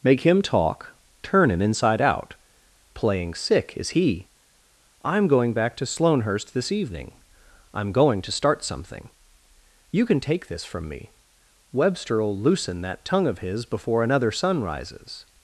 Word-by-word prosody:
"Make 130 0 +5
him 175 +4 +6
talk, 470 - -1 0.3
turn 195 -2 +5
him 85 - -1
inside 110 +1 +2
out! - - +1 0.6
Playing 90 -4 -2
sick, - - 0
is - - -4
he! - - 0 0.7
I'm 205 0 +2
going 125 -6 +3
back 115 0 -1
to 135 - -4
Sloanehurst 115 -10 0
this 125 +3 -3
evening. 200 -2 -5 0.6
I'm 105 -1 -4
going 130 -4 +4
to - - -9
start - - +1
something. - - -9 0.8
You 220 +9 +2
can 210 -11 +3
take 155 +6 -3
this 85 - -9
from 80 -2 -9
me: 75 - -14 0.6
Webster'll 110 - 0
loosen 95 - 0
that 95 0 -8
tongue 185 -2 +1
of 95 -9 -3
his 105 +6 -6
before 115 +1 -1
another 120 -3 +2
sun 180 - 0
rises!" 100 - -10
120 Hz, 150 wpm, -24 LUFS, 105-170 Hz, 0.8 s, him